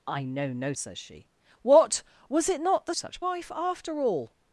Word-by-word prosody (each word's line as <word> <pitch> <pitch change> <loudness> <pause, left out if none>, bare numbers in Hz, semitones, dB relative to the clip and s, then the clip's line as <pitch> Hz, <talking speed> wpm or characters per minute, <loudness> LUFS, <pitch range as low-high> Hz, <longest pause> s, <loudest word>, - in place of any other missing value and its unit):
'I 140 - -4
know 135 +1 -5
no,' 135 +3 -4
says - - -8
she" - - -15 0.3
"What! 290 +6 +7 0.2
was 320 +7 +1
it 330 -5 -1
not 345 -3 +1
the 345 - -3
such 345 - -6
wife, 360 -1 -5
after 330 -2 -4
all?" 275 - -1
320 Hz, 185 wpm, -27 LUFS, -, 0.3 s, What